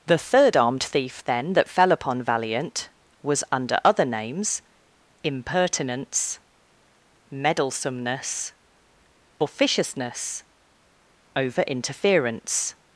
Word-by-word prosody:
The 170 0 +6
third 265 - +5
armed 125 +2 +3
thief, 130 -2 -3
then, 145 +10 -1
that - - +4
fell 185 -1 +5
upon 130 -6 0
Valiant 115 -1 -2 0.3
was, 145 -1 0
under 130 -2 +1
other 205 +2 +6
names, 125 - -3 0.6
Impertinence, 140 -2 -1 0.9
Meddlesomeness, 135 -3 -2 0.9
Officiousness, 180 - -1 0.9
Over 130 -3 0
Interference. 140 - 0
135 Hz, 85 wpm, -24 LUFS, 125-170 Hz, 0.9 s, The